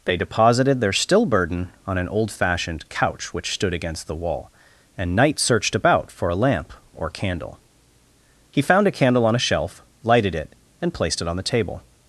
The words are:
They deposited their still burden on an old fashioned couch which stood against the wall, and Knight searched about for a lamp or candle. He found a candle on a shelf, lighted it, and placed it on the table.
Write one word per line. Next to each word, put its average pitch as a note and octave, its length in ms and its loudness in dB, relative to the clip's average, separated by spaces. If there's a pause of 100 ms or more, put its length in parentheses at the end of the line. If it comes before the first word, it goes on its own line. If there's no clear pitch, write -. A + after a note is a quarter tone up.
They F2+ 120 0
deposited A#2+ 640 2
their G2 120 2
still G#3+ 320 2
burden F2+ 440 0 (160)
on F#2+ 120 -2
an F2+ 120 -2
old G#2+ 220 -2
fashioned F2 580 -4
couch - 440 -4
which - 200 -6
stood F#2 200 -2
against E2+ 340 -6
the E2 80 -6
wall, E2 360 -6 (460)
and F2 180 -2
Knight C3+ 240 4
searched - 360 0
about A#2 340 2
for - 200 -4
a F2 80 0
lamp A2 360 0 (220)
or D#2+ 160 -8
candle. E2+ 480 -6 (920)
He C#3+ 120 0
found F#3+ 260 4
a D#3+ 40 2
candle B2 340 2
on A2 100 2
a B2+ 40 -2
shelf, E2 440 -4 (180)
lighted G#2+ 320 4
it, D#2 220 -8 (260)
and F3 120 -2
placed - 260 -2
it E2+ 80 -4
on E2+ 80 -4
the F#2+ 60 -6
table. G#2+ 400 -2 (260)